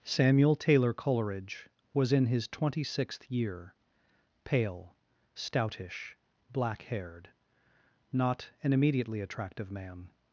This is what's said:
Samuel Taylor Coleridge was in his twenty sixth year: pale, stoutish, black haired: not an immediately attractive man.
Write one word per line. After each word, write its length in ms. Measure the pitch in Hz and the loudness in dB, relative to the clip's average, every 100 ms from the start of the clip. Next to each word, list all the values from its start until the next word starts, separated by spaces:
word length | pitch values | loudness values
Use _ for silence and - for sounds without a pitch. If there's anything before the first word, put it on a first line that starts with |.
Samuel 520 | - - 131 139 147 | -4 2 6 8 6
Taylor 380 | 147 - 139 123 | 4 6 6 6
Coleridge 760 | - 143 120 104 98 95 - - _ _ | 0 0 0 0 -6 -10 -14 -16 _ _
was 180 | 139 127 | -2 2
in 140 | 139 | 4
his 220 | 127 120 113 | 4 0 -2
twenty 360 | - 151 160 | -4 -4 -2
sixth 460 | 139 - 127 - - | -6 -4 -6 -8 -6
year: 460 | 123 110 90 87 _ _ _ _ _ _ _ | -4 -2 -6 -14 _ _ _ _ _ _ _
pale, 520 | - 139 107 87 90 _ _ _ _ | -2 0 0 -6 -16 _ _ _ _
stoutish, 840 | - - 131 110 - 90 - - - _ _ _ | -12 -4 -2 -2 -4 -12 -12 -14 -20 _ _ _
black 300 | 131 117 107 | -4 -4 -6
haired: 480 | - 107 87 85 90 _ _ _ _ _ _ _ _ | -6 -8 -8 -14 -20 _ _ _ _ _ _ _ _
not 400 | 127 127 127 - _ | 0 0 -2 -10 _
an 100 | 143 | 0
immediately 460 | 135 147 135 110 107 | 4 4 2 -2 -6
attractive 540 | 98 - 98 - 98 | -6 -8 -8 -8 -10
man. 360 | 98 92 90 90 _ _ | -10 -12 -14 -18 _ _